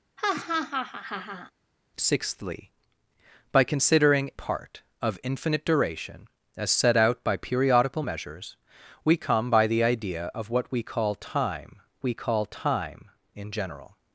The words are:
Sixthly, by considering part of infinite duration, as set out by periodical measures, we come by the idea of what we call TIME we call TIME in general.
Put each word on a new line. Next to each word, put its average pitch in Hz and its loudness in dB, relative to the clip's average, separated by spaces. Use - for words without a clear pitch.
Sixthly, - -4
by 135 8
considering 143 4
part - -8
of 110 -2
infinite 147 -2
duration, 95 -2
as 107 -2
set 120 4
out 113 4
by 104 0
periodical 127 2
measures, 85 -8
we 165 6
come 120 0
by 113 6
the 113 2
idea 101 0
of 110 -8
what 120 0
we 123 -2
call 107 -2
TIME 95 -6
we 127 0
call 110 0
TIME 87 -4
in 104 -10
general. 82 -6